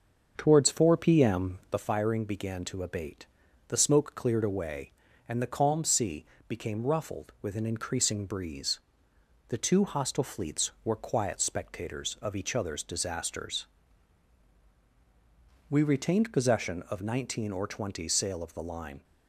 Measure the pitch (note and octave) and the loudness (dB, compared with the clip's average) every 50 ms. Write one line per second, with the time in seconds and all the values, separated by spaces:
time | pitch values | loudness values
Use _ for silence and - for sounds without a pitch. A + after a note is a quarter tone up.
0 | _ _ _ _ _ _ _ - - D#3 D3+ D3 C3+ - - - D#3+ E3 E3+ E3 | _ _ _ _ _ _ _ 0 6 8 8 8 8 6 2 4 6 6 6 6
1 | - E3+ E3 D#3 C3 A2 F#2 F2+ F#2+ F#2 F#2 - - _ - G2+ - - G#2+ G#2+ | 6 6 8 8 8 6 6 2 0 -2 -4 -8 -6 _ -4 -4 -2 -2 0 2
2 | G#2+ A2+ A2+ A2 A2 G2+ G#2 F#2 - F#2+ F#2+ F2+ F2+ - - F#2+ F2+ E2+ - F2+ | 2 2 0 0 -2 -4 -4 -6 -4 -6 -6 -6 -8 -8 -6 -6 -6 -4 -4 -6
3 | D#2+ C#2+ - _ - _ _ _ _ _ _ _ _ _ B2 - - - D3 D3 | -6 -6 -10 _ -20 _ _ _ _ _ _ _ _ _ 0 0 4 6 6 4
4 | D3 - _ - - B2+ A2+ A2+ G#2+ G#2 F#2+ G2 E2+ D#2+ D2 C#2+ D#2+ - _ _ | 4 2 _ -2 0 2 2 2 2 2 0 -2 -2 -4 -6 -8 -10 -12 _ _
5 | _ _ _ _ _ - A#2 A#2+ B2 A#2+ - - C#3+ C#3+ D3+ E3 D3+ - - - | _ _ _ _ _ -6 -4 -4 -4 -4 0 2 2 2 2 0 0 0 2 2
6 | B2 F#2+ D2+ D2 - _ - _ - _ A#2 G#2+ - A#2 G#2+ G#2+ A#2 C3+ D#3 D#3+ | 0 -2 -2 -8 -10 _ -20 _ -10 _ -10 -6 -6 -6 -4 -2 -2 0 -2 -2
7 | D3+ - - D#2 - - - _ - G#2+ F2+ A2 A2 A2+ A2+ A2 - - C3+ B2+ | -2 -6 -12 -12 -12 -16 -16 _ -8 -6 -4 -2 -2 -2 -4 -4 -4 -4 0 0
8 | - - A2 G#2 G2+ F#2 G#2+ F#2+ F#2 E2 D2 C2+ - - - - _ _ _ _ | 0 0 0 -4 -4 -6 -6 -6 -6 -8 -10 -8 -6 -6 -6 -6 _ _ _ _
9 | _ _ _ _ _ _ _ _ _ _ - A2 - - F3+ G3 G3+ - - C#3+ | _ _ _ _ _ _ _ _ _ _ -6 -4 2 4 4 4 4 2 0 -2
10 | C#3 - - - C3 - - - F#2 D2+ D2 - - - - _ _ A2 A2 - | -2 0 0 -2 -2 -2 -4 -8 -8 -6 -2 -4 -4 -4 -4 _ _ -2 -2 -2
11 | - - - A#2 G#2 F2+ - - - - _ G#2 - - - - F2+ D#2+ D#2 C#2+ | -2 -2 0 0 0 0 -2 -2 -4 -2 _ -6 -8 -6 -10 -10 -8 -8 -8 -8
12 | C#2+ - - - A#2+ G#2+ F#2+ G2+ F#2+ - - B2+ G2 E2 D2+ D2 - - F2 E2+ | -8 -8 -10 -6 -8 -6 -6 -4 -6 -2 -2 -2 -2 -2 -6 -8 -8 -8 -6 -4
13 | - F2+ E2 E2+ - - - - - - - - - _ _ _ _ _ _ _ | -4 -4 -4 -4 -6 -6 -6 -8 -8 -6 -8 -8 -8 _ _ _ _ _ _ _
14 | _ _ _ _ _ _ _ _ _ _ _ _ _ _ _ _ _ _ _ _ | _ _ _ _ _ _ _ _ _ _ _ _ _ _ _ _ _ _ _ _
15 | _ _ _ _ _ _ _ _ - - - _ _ - C#3+ D3 D3+ D3 C#3+ C3 | _ _ _ _ _ _ _ _ -20 -20 -20 _ _ 0 2 4 4 4 2 2
16 | - - F3 G#3 A3+ A3+ - C#3 A#2+ B2 A2+ G#2 - - F2 F2 - - - F#2 | 2 2 4 4 2 2 2 2 4 4 4 4 2 -6 -6 -8 -6 -8 -6 -6
17 | G2+ A2 A#2 C3+ B2 A2 - A#2+ A2 G#2 G2 F#2 G2+ - - - G#2+ G2 - - | -4 -4 -2 -4 -4 -4 -6 -4 -4 -4 -4 -4 -4 -6 -4 -6 -6 -6 -6 -8
18 | E2 E2 - - A2 G2 F#2+ E2+ E2 D#2+ - E2 E2 E2+ E2+ E2 D#2+ D2 C#2+ C#2 | -4 -2 -2 0 0 -2 -4 -6 -8 -8 -8 -8 -8 -6 -8 -8 -10 -10 -14 -16
19 | _ _ _ _ _ | _ _ _ _ _